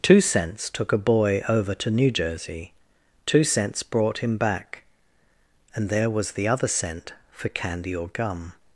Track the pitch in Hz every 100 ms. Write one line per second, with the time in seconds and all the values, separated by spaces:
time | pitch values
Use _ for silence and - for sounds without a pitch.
0 | - 202 - 101 82 104 - - 110 110
1 | 101 113 104 98 - 113 98 98 120 110
2 | 135 110 82 82 - 82 85 _ _ _
3 | _ _ - 151 151 - 101 - - 117
4 | 107 - 117 110 113 90 - - _ _
5 | _ _ _ _ _ _ _ - 101 104
6 | 113 107 98 - 101 127 110 - 87 82
7 | - - _ - - - 92 87 92 90
8 | 87 - 113 87 85 - _